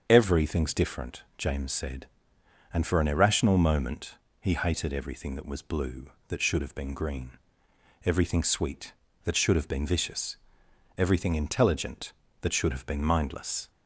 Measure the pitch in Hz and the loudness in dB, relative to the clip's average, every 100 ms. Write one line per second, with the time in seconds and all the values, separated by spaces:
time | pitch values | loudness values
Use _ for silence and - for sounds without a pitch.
0 | - 117 101 85 78 87 90 - 87 - | 8 6 8 2 2 0 0 0 -2 -4
1 | 62 - _ - - 69 67 - 67 65 | -10 -12 _ -6 -4 -4 -4 -6 -6 -10
2 | - _ _ _ _ _ _ 82 82 87 | -14 _ _ _ _ _ _ -2 2 2
3 | 76 73 101 - 110 95 82 76 64 76 | 2 4 4 4 4 6 6 4 0 -8
4 | - - _ _ 101 85 87 - 78 69 | -12 -18 _ _ -2 0 0 -2 -4 -6
5 | 67 64 76 67 73 69 - 78 65 65 | -8 -10 -8 -8 -8 -12 -6 -4 -4 -8
6 | 67 _ _ 85 - 76 69 - 69 69 | -16 _ _ -4 -2 -2 -4 -8 -8 -6
7 | 78 67 64 - _ _ _ _ _ _ | -6 -6 -10 -16 _ _ _ _ _ _
8 | - 87 85 85 - - 76 69 - _ | 0 2 2 2 0 -2 -2 -6 -16 _
9 | _ _ - - - 85 76 67 73 90 | _ _ -4 0 2 2 2 -4 0 0
10 | - - - - _ _ _ _ _ - | -2 -6 -8 -10 _ _ _ _ _ -2
11 | 90 92 92 80 76 - 113 78 - - | 2 2 2 -2 -2 2 2 2 -4 -10
12 | - _ _ _ - - 80 65 - 71 | -16 _ _ _ -4 0 -2 -2 -6 -2
13 | 76 82 71 - - - - _ | 2 2 0 -6 -8 -8 -10 _